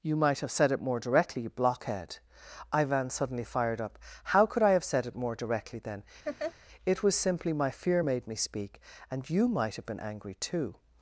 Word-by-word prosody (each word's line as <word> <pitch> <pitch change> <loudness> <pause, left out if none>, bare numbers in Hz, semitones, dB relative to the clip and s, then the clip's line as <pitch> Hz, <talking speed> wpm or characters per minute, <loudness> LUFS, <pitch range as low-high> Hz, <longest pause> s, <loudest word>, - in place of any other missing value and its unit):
"You 155 -2 0
might 150 -3 +4
have - - -4
said 145 -3 +5
it 135 - 0
more 125 -2 -1
directly, 125 +2 +2
you 115 - -7
blockhead!" 125 0 -1 0.6
Ivan 140 -3 +2
suddenly 130 -3 -2
fired 115 0 -1
up. 110 -3 -7 0.2
"How 205 +3 +7
could 235 0 +1
I 205 - +8
have 180 -3 +5
said 130 -4 0
it 120 - -9
more 120 -1 -3
directly 115 0 -4
then? 105 -2 -9 0.8
It 185 +2 +2
was 200 -2 +5
simply 180 -4 +1
my 145 -3 +1
fear 175 +6 +1
made 130 -8 0
me 110 - -7
speak, 100 -1 -3 0.3
and 130 +2 -6
you 215 +9 +4
might 110 - 0
have - - -11
been 110 -3 -7
angry, 105 -2 -9
too. 155 - -3
130 Hz, 200 wpm, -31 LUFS, 115-160 Hz, 0.8 s, I